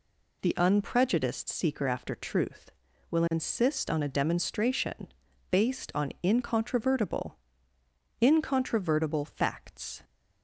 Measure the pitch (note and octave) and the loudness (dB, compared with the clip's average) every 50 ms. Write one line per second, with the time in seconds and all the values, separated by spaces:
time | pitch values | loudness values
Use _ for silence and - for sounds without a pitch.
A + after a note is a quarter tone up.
0 | _ _ _ _ _ _ _ _ - F#3 - - F3 F#3 G3 G#3 G3+ - - A#3+ | _ _ _ _ _ _ _ _ -2 0 2 2 2 4 4 2 0 2 2 2
1 | C4 B3+ - D#3 C#3 B2 - - - - - - - D3 - - C#3+ C3 B2+ B2+ | 2 4 2 0 0 -2 -2 -4 -10 -10 -6 -2 -2 -2 -2 0 0 0 0 -2
2 | - - A#2+ _ - - - F#3 C#3 - - - - - _ _ _ _ _ _ | -4 -8 -8 _ -8 -2 0 0 0 0 -4 -14 -20 -20 _ _ _ _ _ _
3 | _ _ - E3 E3+ E3 E3 E3 - - - - A#3 C4+ - - - - D#3+ D#3 | _ _ 0 0 0 2 0 -2 -2 -6 0 0 0 0 2 -2 -4 -2 -2 0
4 | D3 C#3+ C3+ C#3+ C#3 D#3 E3+ F3 - - - - G#3+ B3+ C4 - - - - - | -2 0 0 0 0 2 0 0 -2 -4 -2 -2 -2 0 0 -2 -4 -6 -6 -8
5 | - - - _ _ _ _ _ _ _ - F#3+ A3 B3 B3+ - - - - D3+ | -12 -16 -16 _ _ _ _ _ _ _ 2 2 2 2 -2 -6 -10 -6 -4 -2
6 | D3 - - - - F3+ A3 B3 - - - A3 A3+ - - A#3+ - C4 C4+ B3 | -2 -2 -4 -2 0 2 2 2 0 0 -2 -2 0 0 -2 0 2 2 0 0
7 | G#3+ - - - - - - _ _ _ _ _ _ _ _ _ _ _ _ _ | 0 -2 -2 -4 -4 -6 -10 _ _ _ _ _ _ _ _ _ _ _ _ _
8 | _ _ _ _ A3+ C4+ D#4 D#4+ D4+ - C#4 C4 C4 - - G#3+ F#3 E3+ D3+ D#3 | _ _ _ _ 4 6 6 4 2 2 0 0 0 0 -2 -2 0 2 0 2
9 | D#3+ D3 D#3+ D3+ D3 - _ - F3+ A2+ - - _ - _ - - - - - | 0 0 -2 -2 -4 -4 _ -2 -2 -2 -2 -6 _ -20 _ -14 -12 -12 -12 -14
10 | - _ _ _ _ _ _ _ | -18 _ _ _ _ _ _ _